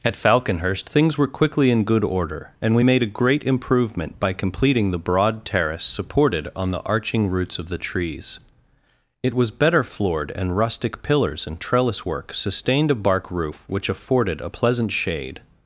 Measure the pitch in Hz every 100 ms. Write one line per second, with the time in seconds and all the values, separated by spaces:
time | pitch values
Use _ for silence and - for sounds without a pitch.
0 | 117 - 107 123 - 87 92 95 - 147
1 | 160 147 139 - 156 - 131 117 104 110
2 | 101 92 82 76 67 _ 110 113 127 127
3 | 113 101 123 143 135 127 - 127 117 95
4 | 80 - 95 92 95 - 135 123 101 87
5 | 85 90 107 110 - 98 78 80 - -
6 | 95 139 143 85 76 - 95 90 - 110
7 | - 113 101 92 90 - 85 87 - 95
8 | 85 71 - - - _ _ _ _ _
9 | _ _ 127 120 120 - 151 170 113 -
10 | 98 80 71 - 92 92 113 - 113 -
11 | - 147 98 76 - 82 - 123 127 107
12 | 92 73 - - 101 - - 135 151 123
13 | 98 95 - 90 78 - - 98 - -
14 | - 131 101 76 85 - 120 120 113 -
15 | - 80 65 62 - _